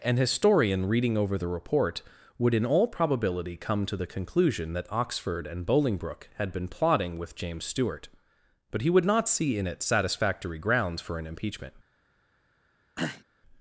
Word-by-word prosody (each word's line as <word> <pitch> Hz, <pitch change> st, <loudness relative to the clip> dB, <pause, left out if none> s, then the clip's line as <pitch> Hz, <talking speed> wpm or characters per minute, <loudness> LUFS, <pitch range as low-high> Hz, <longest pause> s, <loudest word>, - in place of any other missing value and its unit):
An 125 Hz, +1 st, +2 dB
historian 125 Hz, -, +4 dB
reading 115 Hz, +2 st, +2 dB
over 100 Hz, -2 st, +1 dB
the 90 Hz, -2 st, -4 dB
report 85 Hz, -1 st, -1 dB, 0.4 s
would 120 Hz, -1 st, +3 dB
in 110 Hz, +1 st, +2 dB
all 165 Hz, -, +4 dB
probability 110 Hz, -, -1 dB
come 105 Hz, +3 st, -2 dB
to 100 Hz, 0 st, -4 dB
the 90 Hz, -2 st, -4 dB
conclusion 95 Hz, -, 0 dB
that 90 Hz, +3 st, -5 dB
Oxford 100 Hz, -7 st, -3 dB
and 85 Hz, +3 st, -8 dB
Bolingbroke 125 Hz, -, 0 dB
had 100 Hz, -3 st, -4 dB
been 90 Hz, -1 st, -5 dB
plotting 145 Hz, -, +1 dB
with 85 Hz, -, -10 dB
James 85 Hz, -2 st, -6 dB
Stuart, -, -, -2 dB, 0.6 s
but 110 Hz, -, -2 dB
he 160 Hz, -, +1 dB
would 185 Hz, 0 st, +6 dB
not 220 Hz, +3 st, +3 dB
see 155 Hz, -, +2 dB
in 95 Hz, -3 st, -2 dB
it 85 Hz, -, -7 dB
satisfactory 80 Hz, -2 st, 0 dB
grounds 105 Hz, -3 st, +1 dB
for 85 Hz, -, -7 dB
an 80 Hz, -, -7 dB
impeachment. 80 Hz, -4 st, -8 dB
100 Hz, 160 wpm, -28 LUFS, 90-125 Hz, 0.6 s, would